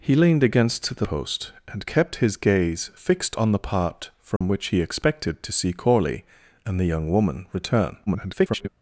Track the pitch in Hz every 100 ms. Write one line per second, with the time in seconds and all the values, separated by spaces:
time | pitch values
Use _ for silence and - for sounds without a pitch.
0 | - 135 170 160 127 123 117 - - -
1 | 101 78 65 - - - - 101 - -
2 | 170 - 117 98 107 98 87 82 - -
3 | - 185 - - 110 104 - 98 87 -
4 | - _ - - 92 98 - 92 82 -
5 | 156 - - 78 - - 92 87 120 120
6 | 76 58 _ _ _ _ - 92 90 80
7 | 78 98 101 67 90 92 - 117 85 -
8 | - 92 95 - - 107 - _